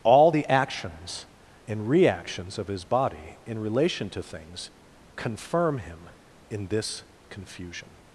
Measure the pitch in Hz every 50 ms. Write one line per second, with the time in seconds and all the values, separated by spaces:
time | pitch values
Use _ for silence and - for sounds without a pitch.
0 | - 113 127 143 156 170 156 151 139 - 135 135 135 - - - - 90 80 82
1 | 87 87 - - - - - - - - - - - - 107 107 104 113 143 180
2 | 175 127 95 85 85 - - - 90 95 - - 98 101 98 92 87 - 120 127
3 | 135 117 82 76 - - - - - 117 113 110 107 107 110 131 156 180 - -
4 | 113 95 - 101 90 - - 80 80 78 90 95 - - - - - - - -
5 | - - - - - 127 110 104 - - - 170 175 160 147 127 90 85 82 80
6 | 85 - - - - - - - - - 113 101 101 87 104 110 110 - - -
7 | - - - - - - - 104 92 - - - 90 87 85 - - - - -
8 | - -